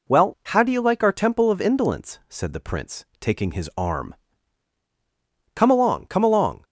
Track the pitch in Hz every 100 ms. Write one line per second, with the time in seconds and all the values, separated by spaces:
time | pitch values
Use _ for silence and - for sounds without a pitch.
0 | _ 139 190 - - 202 233 247 233 233
1 | 208 - 220 233 226 196 208 262 185 76
2 | - - _ - 85 73 - 78 - -
3 | - _ - 107 95 92 76 - 90 76
4 | 58 - _ _ _ _ _ _ _ _
5 | _ _ _ _ _ - 240 254 247 80
6 | - 190 220 214 127 58 _